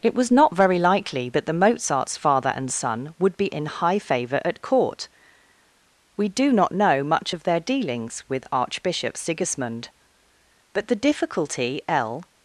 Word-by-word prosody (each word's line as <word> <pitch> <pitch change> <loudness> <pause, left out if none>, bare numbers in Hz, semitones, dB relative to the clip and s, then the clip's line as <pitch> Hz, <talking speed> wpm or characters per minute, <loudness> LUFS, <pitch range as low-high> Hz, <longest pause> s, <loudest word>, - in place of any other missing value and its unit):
It 230 -1 +1
was 250 0 +1
not 285 - +7
very 185 -1 +5
likely 175 -8 +1
that 150 +3 -1
the 160 - -2
Mozarts 185 - +2
father 140 -4 +2
and 130 -1 -6
son 130 +8 -3
would 190 -1 +2
be 200 0 0
in 150 -4 -6
high 170 +5 0
favour 140 - -1
at 175 0 -3
court. 260 -1 0 1.1
We 205 +1 0
do 260 +8 +1
not 195 -8 +4
know 185 -7 +3
much 165 +6 0
of 175 -4 -8
their 170 -2 +1
dealings 160 - -4
with 130 -1 -5
Archbishop 155 +7 -2
Sigismund; 130 -9 -4 0.9
but 205 +1 -3
the 245 - +2
difficulty 175 - -1
L. 120 +9 -1
175 Hz, 160 wpm, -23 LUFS, 135-205 Hz, 1.1 s, not